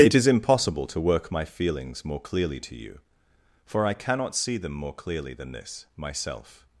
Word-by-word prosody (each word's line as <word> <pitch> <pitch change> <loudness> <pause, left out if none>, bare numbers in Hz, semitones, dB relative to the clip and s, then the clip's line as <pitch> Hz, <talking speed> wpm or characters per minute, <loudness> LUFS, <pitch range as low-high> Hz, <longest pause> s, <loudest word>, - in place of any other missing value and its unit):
It 145 - +10
is 130 -1 +8
impossible 130 -1 +5
to - - -4
work 85 +1 +2
my 80 -3 -1
feelings 70 -6 -4
more 75 -1 -5
clearly 85 -7 -2
to - - -11
you, - - -14 0.6
for 105 0 +1
I 105 - +2
cannot 130 +5 -2
see 125 -1 +1
them 75 - -7
more 70 -1 -7
clearly 75 -7 -6
than 65 - -12
this, - - -11
myself. - - -7
85 Hz, 185 wpm, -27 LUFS, 70-115 Hz, 0.6 s, It